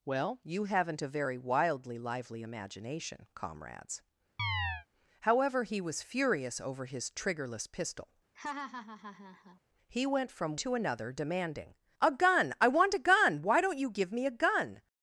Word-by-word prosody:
Well, 140 Hz, -, -2 dB
you 180 Hz, +5 st, -4 dB
haven't 180 Hz, -6 st, 0 dB
a -, -, -2 dB
very 140 Hz, -2 st, -3 dB
wildly 125 Hz, -1 st, 0 dB
lively 120 Hz, -1 st, -7 dB
imagination, 115 Hz, +6 st, -9 dB
comrades." 75 Hz, -6 st, -10 dB, 1.2 s
However, 255 Hz, +3 st, +3 dB
he 210 Hz, -2 st, -4 dB
was 160 Hz, -5 st, -4 dB
furious 195 Hz, -, 0 dB
over 135 Hz, -1 st, -8 dB
his 125 Hz, -3 st, -5 dB
triggerless 135 Hz, -, -4 dB
pistol. -, -, -7 dB, 1.8 s
He 250 Hz, +3 st, -2 dB
went 270 Hz, -3 st, 0 dB
from 155 Hz, -3 st, -5 dB
to 250 Hz, -, -1 dB
another, 120 Hz, -, -3 dB
demanding: 160 Hz, +3 st, -5 dB, 0.3 s
"A -, -, +6 dB
gun, 365 Hz, +4 st, +5 dB
I 230 Hz, -, +9 dB
want 360 Hz, +10 st, +6 dB
a 400 Hz, -, +2 dB
gun! 365 Hz, -, +7 dB
Why 220 Hz, -, +5 dB
don't 370 Hz, -4 st, +1 dB
you 270 Hz, -1 st, -1 dB
give 195 Hz, -4 st, -2 dB
me 245 Hz, +4 st, -1 dB
a 240 Hz, -, -5 dB
gun?" 370 Hz, -, +2 dB
170 Hz, 145 wpm, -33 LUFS, -, 1.8 s, I